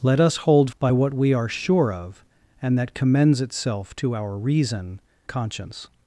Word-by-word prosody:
Let 130 +2 +3
us 165 -1 +4
hold 145 -4 +4
by 130 -2 +1
what 135 +2 +2
we 135 0 +2
are 115 -3 -1
sure 165 - +1
of 90 +1 -12 0.4
and 125 -1 0
that 125 0 -3
commends 140 +1 +3
itself 115 -6 -5
to 130 -4 -3
our 105 -2 -7
reason 115 -7 -2 0.3
conscience. 115 -5 -8
130 Hz, 170 wpm, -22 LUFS, 110-140 Hz, 0.4 s, us